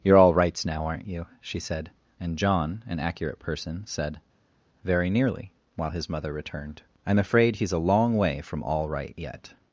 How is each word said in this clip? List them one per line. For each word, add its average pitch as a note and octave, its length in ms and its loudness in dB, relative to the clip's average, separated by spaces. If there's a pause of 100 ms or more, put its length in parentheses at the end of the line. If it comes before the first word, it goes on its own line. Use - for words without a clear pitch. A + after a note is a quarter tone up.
'You're G2 140 8
all F#2 160 10
rights F2 320 0
now, D#2 200 -4
aren't D#2+ 220 -6
you?' E2+ 200 -8 (120)
she - 200 -8
said, D#2+ 320 -6 (280)
and E2+ 180 -4
John, F#2+ 500 0
an F2 120 -6
accurate D#2 400 -4
person, E2 460 -8
said, D2+ 340 -8 (640)
'Very F2+ 280 0
nearly,' G#2+ 420 -2 (220)
while D#2+ 160 -4
his E2 200 -6
mother D#2 220 -4
returned, D2+ 520 -10 (220)
'I'm G2+ 140 4
afraid A#2 380 4
he's F#2 160 -2
a E2+ 60 0
long G#2+ 380 4
way D2+ 240 2
from D2 220 -8
all D#2 240 -2
right C#2+ 300 -6
yet.' - 360 -12 (200)